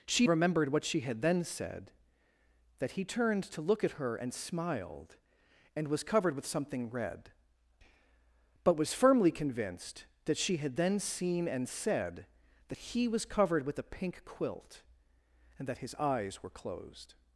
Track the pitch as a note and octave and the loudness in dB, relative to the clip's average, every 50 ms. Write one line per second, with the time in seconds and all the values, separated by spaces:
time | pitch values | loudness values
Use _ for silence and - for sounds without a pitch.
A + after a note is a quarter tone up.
0 | _ - - - A#3+ F3+ E3+ D#3+ E3+ F#3 E3+ D#3+ D3+ C3+ C#3 D3+ - - - D#3+ | _ 0 4 4 6 6 6 6 4 4 4 4 4 4 2 0 0 2 -2 0
1 | A#2 C3 A#2 A2 B2 E3 F3+ F3+ E3+ - - - F#2 F2 F#2+ F2+ F#2+ - _ _ | 0 0 -2 2 2 4 4 4 2 -2 -6 -6 -6 -6 -6 -10 -12 -14 _ _
2 | _ _ _ _ _ _ _ _ _ _ _ _ _ _ _ _ C3+ B2 - F#3+ | _ _ _ _ _ _ _ _ _ _ _ _ _ _ _ _ -6 -4 -2 -4
3 | F#3+ - - A#3 A#3 A3+ G#3+ G3 F3 - - E3+ D3+ E3+ A3 G#3+ - F3+ - - | -6 -4 -2 0 2 2 2 0 -2 -4 -8 -4 2 2 2 4 2 -2 0 -2
4 | C#3 A#2+ A2+ - B2 B2 - - - - - E3 E3 F3 D3+ A2 F2+ F2 D#2 C#2+ | -4 -2 -2 -2 -4 -6 -6 -8 -8 -6 -4 -4 -2 -2 -2 -4 -4 -8 -10 -12
5 | - - - _ _ _ _ _ _ _ _ _ _ _ _ D3+ D#3 C#3+ D3+ D3 | -14 -18 -20 _ _ _ _ _ _ _ _ _ _ _ _ -4 -2 -2 -2 -2
6 | - - A3 A3 F3+ F3 C#3 C#3 - - - D#3 C#3 - - B2+ A#2+ A2+ A2+ B2 | -2 2 0 2 2 2 -2 -2 -8 -4 -4 -4 -4 -4 -4 -6 -6 -4 -4 -4
7 | A2 F2+ - F2 - - _ _ _ _ _ _ _ _ _ _ - - _ _ | -4 -4 -6 -10 -16 -20 _ _ _ _ _ _ _ _ _ _ -20 -20 _ _
8 | _ _ _ _ _ _ _ _ _ _ _ _ _ F3+ F3 D3 D#3 - - - | _ _ _ _ _ _ _ _ _ _ _ _ _ 4 4 4 2 -2 2 6
9 | B3+ C4 C4+ B3 G3 E3 - - D#3+ C#3+ A#2+ A#2+ G#2+ F#2+ F2 E2+ - - - - | 6 8 8 8 6 6 4 4 -4 -2 -2 -2 -4 -4 -6 -8 -12 -14 -14 -16
10 | - _ _ _ _ - D3+ - - - F#3 D3 D3 C#3+ B2 C#3+ E3+ F#3 G3+ G#3 | -20 _ _ _ _ -2 -2 0 0 0 0 0 -2 -4 -2 0 0 2 2 0
11 | - - - - F3+ F3+ F3 F3 E3+ E3+ C3 B2+ B2+ - - - - A3 F#3+ B2+ | -2 -4 -4 -2 -2 0 0 0 0 -2 -2 -2 -4 -4 -6 -4 -2 0 0 0
12 | F#2+ F2 F2 F2 - _ _ _ _ _ _ _ _ _ C#3 - - - - A#3+ | 0 -4 -6 -10 -16 _ _ _ _ _ _ _ _ _ -12 -12 -12 -4 -2 0
13 | B3 A#3 G#3+ A3 - - - G#3+ G3+ E3 E3+ D#3 B2+ C#3+ C#3+ - - - - - | 0 2 0 -2 -4 -2 4 4 4 4 4 2 2 0 -4 -4 -8 -10 -8 -6
14 | F#3+ F3+ - - _ - - - E3 B2+ F2+ - - - - - _ - - _ | -6 -6 -6 -8 _ -18 -6 -4 -4 -4 -4 -8 -14 -18 -20 -20 _ -20 -20 _
15 | _ _ _ _ _ _ _ _ _ - - - C#3 C#3 B2 - C3+ A#2 - - | _ _ _ _ _ _ _ _ _ -20 -14 -8 -6 -6 -6 -6 -8 -10 -4 -2
16 | D3 C#3+ C3+ A#2+ G#2 G2 F#2+ - - F#2+ _ - - A2 F2+ E2+ - - - - | 0 2 2 0 0 -4 -6 -10 -12 -14 _ -10 -8 -8 -6 -6 -10 -14 -16 -18
17 | - - - _ _ _ _ | -20 -20 -20 _ _ _ _